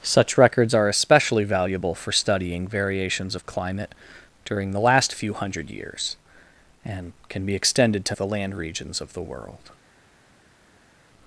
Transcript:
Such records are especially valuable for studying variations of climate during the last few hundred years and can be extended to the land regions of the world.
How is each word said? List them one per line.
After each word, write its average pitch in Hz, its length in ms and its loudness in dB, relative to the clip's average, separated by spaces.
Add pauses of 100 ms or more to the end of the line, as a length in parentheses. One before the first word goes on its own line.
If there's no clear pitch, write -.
Such - 340 4
records 120 360 6
are 107 160 4
especially 120 540 4
valuable 92 500 0
for - 180 -8
studying 92 560 0
variations 98 680 -4
of 92 140 -10
climate 95 440 -6 (540)
during 98 260 -4
the 98 80 -2
last 123 340 4
few 104 200 -6
hundred 92 360 -6
years - 460 -10 (720)
and 92 260 -8 (180)
can 98 160 -6
be 98 100 0
extended 104 500 2
to 104 100 -4
the 101 100 -2
land 98 300 -4
regions 80 440 -8
of - 140 -12
the 90 80 -8
world. 64 480 -14 (1600)